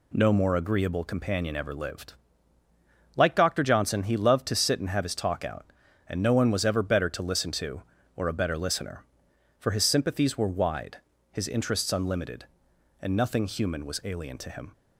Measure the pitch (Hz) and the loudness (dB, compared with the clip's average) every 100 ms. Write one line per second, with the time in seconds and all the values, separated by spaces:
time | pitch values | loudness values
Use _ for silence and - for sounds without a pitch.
0 | _ - 107 104 95 87 87 107 95 87 | _ 2 4 6 4 2 0 0 0 -2
1 | 85 87 - 95 82 73 73 71 73 - | -4 -6 -4 -4 -2 -4 -6 -6 -8 -10
2 | - - _ _ _ _ _ _ _ _ | -18 -20 _ _ _ _ _ _ _ _
3 | _ - 165 - 165 - 135 113 101 104 | _ 2 4 6 4 2 4 4 4 0
4 | 98 110 110 131 - - - 123 95 101 | 0 2 4 4 2 -2 0 0 0 -2
5 | 87 - 98 87 67 50 - _ _ _ | -4 -4 -4 -4 -6 -10 -18 _ _ _
6 | _ 87 110 123 120 101 107 110 98 107 | _ 0 4 4 4 4 2 0 2 2
7 | 90 - 90 92 85 - 78 65 - _ | 2 -2 -4 -4 -4 -6 -6 -10 -16 _
8 | _ - 87 82 87 80 90 - - - | _ -4 -4 0 -2 -2 -2 -4 -6 -14
9 | _ _ _ _ _ _ 113 104 - 143 | _ _ _ _ _ _ -4 0 2 2
10 | 143 - 143 127 104 90 90 78 50 - | 0 0 -2 0 -2 2 0 0 -8 -16
11 | _ _ _ - 98 117 - 107 - 95 | _ _ _ -6 -2 -2 0 -2 0 -2
12 | 92 92 76 60 - _ _ _ _ _ | 0 -2 -4 -12 -16 _ _ _ _ _
13 | 98 98 123 117 101 - 101 78 73 73 | -2 0 2 0 -2 -2 -2 -2 -6 -8
14 | 101 87 73 64 - - 65 _ _ | -6 -6 -8 -10 -12 -12 -14 _ _